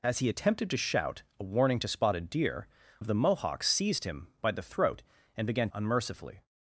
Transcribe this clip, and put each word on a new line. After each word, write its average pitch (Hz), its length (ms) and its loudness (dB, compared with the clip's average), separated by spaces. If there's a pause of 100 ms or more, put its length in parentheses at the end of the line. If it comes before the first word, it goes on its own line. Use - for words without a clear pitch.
As 123 160 0
he 127 100 4
attempted 185 440 0
to 131 60 0
shout - 460 -2 (160)
a - 40 -8
warning 120 380 4
to 113 60 0
Spotted 90 420 0
Deer 107 380 -2 (320)
of 110 80 -8
the 110 80 0
Mohawks 110 540 0
seized - 360 0
him 73 240 -6 (140)
by 110 100 2
the 92 100 -4
throat - 400 0 (340)
and 110 120 -2
began 117 260 0
unmercifully. 107 680 -4 (240)